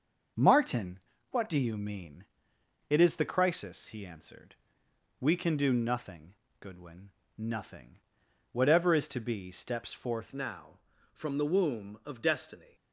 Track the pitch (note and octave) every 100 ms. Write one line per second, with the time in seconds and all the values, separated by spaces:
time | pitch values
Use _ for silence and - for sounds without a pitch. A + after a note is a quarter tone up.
0 | _ _ _ - D3 C#4 - B2+ F#2 F2+
1 | _ _ _ - A3 D3+ B2 G#2 G#2 G2+
2 | D#2+ D2+ - _ _ _ _ _ _ D3+
3 | E3+ - D3+ - F3+ - F#2+ E2+ - A2
4 | F#2+ D#2+ - - - - _ _ _ _
5 | _ _ C3 E3+ E3+ D3+ C#3 B2 A#2 B2
6 | - E2+ E2+ - _ _ G2+ F2+ F2 F2
7 | G2 _ _ - A2+ A2+ - D#2+ A#1+ -
8 | _ _ _ _ _ A#2 C3 E3 F3 D#3+
9 | - B2 A2+ G#2+ F#2 - - A#2+ - -
10 | B2+ A#2 G#2+ C3+ B2+ F2+ D#2 E2+ _ _
11 | _ - D3 C#3 D3 F#3 E3+ A#2 G2+ G#2+
12 | - A#2+ D#3+ D3+ - F2+ D#2+ _ _